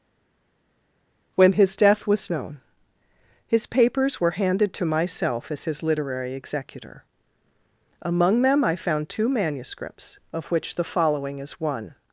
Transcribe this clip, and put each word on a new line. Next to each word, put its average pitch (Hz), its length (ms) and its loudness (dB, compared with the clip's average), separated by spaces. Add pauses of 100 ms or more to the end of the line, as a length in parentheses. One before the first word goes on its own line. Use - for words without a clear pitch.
(1400)
When 190 180 8
his 196 220 4
death 208 300 4
was 208 240 0
known, 143 300 -6 (880)
his 226 180 0
papers 262 540 2
were 170 180 0
handed 190 360 0
to 175 120 -2
myself 156 640 -2
as 147 140 -6
his 156 180 -4
literary 135 540 -2
executor. - 680 -10 (1000)
Among 175 400 2
them 277 200 4
I 175 120 0
found 151 340 -2
two 220 180 -2
manuscripts, - 920 -6 (120)
of 160 200 -6
which - 240 -2
the 170 80 -2
following 143 560 0
is 143 140 -10
one. 123 420 -4 (160)